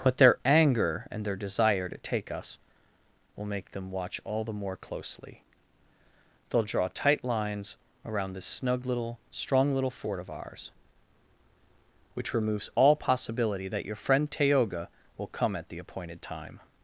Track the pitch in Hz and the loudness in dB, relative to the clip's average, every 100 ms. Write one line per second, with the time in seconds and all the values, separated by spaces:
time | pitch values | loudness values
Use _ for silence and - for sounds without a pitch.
0 | 131 - 131 - 131 156 156 117 87 82 | 2 8 8 8 4 6 6 4 2 0
1 | - 101 104 98 101 107 110 98 90 - | -6 -4 -4 -4 -2 2 4 4 -2 -6
2 | - 117 - 82 - - _ _ _ _ | -4 -4 -4 -8 -8 -16 _ _ _ _
3 | _ _ _ - 104 101 - 98 95 95 | _ _ _ -10 -6 -6 -6 -10 -6 -6
4 | 92 - - 110 110 104 98 95 - 87 | -6 -8 -4 -4 -4 -4 -4 -6 -8 -8
5 | - - - - _ _ _ _ _ _ | -6 -10 -12 -18 _ _ _ _ _ _
6 | _ _ _ _ _ 123 107 110 92 - | _ _ _ _ _ 0 2 0 -2 0
7 | 147 147 127 113 104 104 101 - _ _ | 0 2 0 -2 0 -4 -6 -10 _ _
8 | 117 107 95 92 - - 127 127 127 123 | -4 -2 -2 -4 -6 -2 -2 0 0 -2
9 | 117 120 _ - - 131 143 135 131 - | -2 -8 _ -10 2 2 4 2 0 -2
10 | 110 92 95 76 - - - _ _ _ | -6 -4 -6 -10 -10 -12 -16 _ _ _
11 | _ _ _ _ _ _ _ _ _ _ | _ _ _ _ _ _ _ _ _ _
12 | _ - 117 117 107 104 - - 139 151 | _ -6 -2 0 0 -2 -2 4 4 4
13 | - 131 - 113 113 98 95 104 - 107 | 2 0 0 -2 -2 -2 -4 -4 -4 -6
14 | - 135 151 - 143 139 113 87 87 _ | 2 2 2 0 2 4 2 -2 -8 _
15 | _ - - - 113 95 80 90 90 95 | _ -10 -10 -2 0 0 -6 -12 -8 -8
16 | 87 87 - 80 82 92 - _ | -8 -10 -8 -8 -8 -14 -20 _